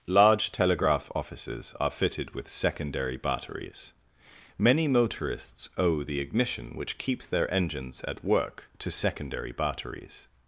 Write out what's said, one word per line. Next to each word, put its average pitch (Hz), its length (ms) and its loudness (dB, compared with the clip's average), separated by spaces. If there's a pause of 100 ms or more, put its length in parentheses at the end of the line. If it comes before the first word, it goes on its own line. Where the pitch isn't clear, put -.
Large 104 440 6
telegraph 85 600 2
offices - 680 -6
are 73 120 2
fitted - 420 -2
with 67 160 -8
secondary 69 680 -2
batteries. - 760 -6 (640)
Many 135 300 4
motorists 117 880 0
owe 85 240 4
the 69 180 -2
ignition 69 540 -4
which 73 240 -6
keeps - 300 -4
their 85 260 0
engines 76 540 -2
at - 160 -8
work 92 560 -2
to 90 120 -4
secondary 65 600 -2
batteries. - 760 -6 (200)